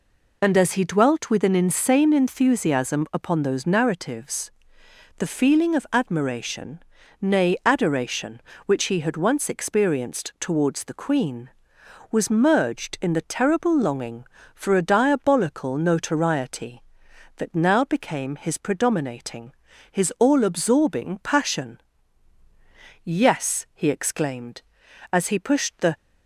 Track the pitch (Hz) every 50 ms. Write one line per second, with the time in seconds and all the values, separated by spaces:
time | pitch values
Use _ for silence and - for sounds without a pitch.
0 | _ _ _ _ _ _ _ _ 202 202 185 185 185 - - 190 190 175 180 202
1 | 220 277 320 - - - 226 202 208 190 190 180 180 180 - - - - 254 277
2 | 302 302 302 285 262 247 - - 262 262 247 - - 170 143 127 127 - 151 147
3 | 156 - - 175 - - 175 160 143 135 131 131 - 170 185 214 247 247 185 _
4 | - 151 123 113 131 - - - - - _ _ _ _ _ - - - - -
5 | - _ _ _ - 160 - - 254 269 302 311 330 339 330 285 - - - -
6 | 262 _ 175 156 143 131 123 117 113 - - - - 113 143 170 - - _ _
7 | - - _ _ - 190 196 196 185 175 185 - _ 226 269 - 233 165 143 131
8 | 123 - - - - 110 - - _ - - - - - 202 190 - - 202 175
9 | 143 165 151 160 165 220 277 294 - - - - - - - 214 208 185 151 131
10 | 123 117 - - - - _ _ - - 170 151 147 139 - - - - 127 -
11 | - - 285 285 214 143 123 117 120 131 _ _ _ _ _ _ - - - -
12 | - _ - 220 208 - 214 220 247 311 320 247 143 117 117 - - - - -
13 | - 175 160 160 - _ - - 247 285 320 311 - 349 330 294 220 156 139 135
14 | 123 117 117 117 123 _ _ - - - _ _ - 196 196 185 170 - 202 208
15 | 247 277 - - _ - 185 175 175 151 _ - - 131 131 147 160 175 170 160
16 | - - 165 151 165 165 160 143 127 - - - 113 120 120 107 - - - _
17 | _ - - - - - _ - 165 - - 165 165 185 196 226 277 _ 311 277
18 | - - 165 139 135 131 143 - - 165 156 - - - 196 180 240 247 226 170
19 | 139 127 120 117 _ - - 117 117 120 - _ _ _ - - - _ _ 196
20 | 190 - - _ 233 262 294 277 220 196 175 - - - 240 285 311 233 - 120
21 | - 160 185 - _ - - 285 - - - - 131 117 113 _ _ _ _ _
22 | _ _ _ _ _ _ _ _ - _ _ _ _ _ _ - - - - _
23 | _ 180 165 180 240 254 220 - - - - - - _ _ _ - 147 139 _
24 | - - - - 156 139 131 123 120 120 120 - _ _ _ _ _ _ - -
25 | - - - 180 170 - 214 185 _ - 285 277 - - _ _ - 170 156 _
26 | _ _ _ _ _